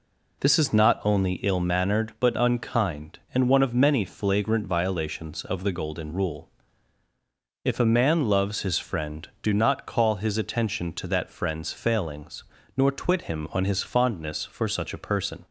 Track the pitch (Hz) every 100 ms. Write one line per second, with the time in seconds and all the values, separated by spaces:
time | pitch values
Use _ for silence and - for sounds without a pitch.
0 | _ _ _ _ - - 151 107 110 113
1 | 107 101 95 90 101 92 87 90 92 107
2 | 110 - 123 113 120 120 - 120 98 73
3 | 80 - _ 131 123 135 135 120 143 139
4 | 92 - 98 101 104 110 90 87 92 90
5 | 80 - 80 76 - 95 95 87 78 80
6 | 76 85 92 73 - _ _ _ _ _
7 | _ _ _ _ _ _ 135 - 113 117
8 | 131 170 120 98 101 101 95 - - 87
9 | 76 78 - _ 110 104 117 139 - -
10 | 113 101 107 104 104 - 110 - 87 -
11 | 87 90 - - 87 80 78 - 117 113
12 | 82 73 76 - - - _ - 135 139
13 | - 180 - 80 76 98 95 95 - 123
14 | 123 92 78 - - - 110 - 82 90
15 | - 101 - 80 -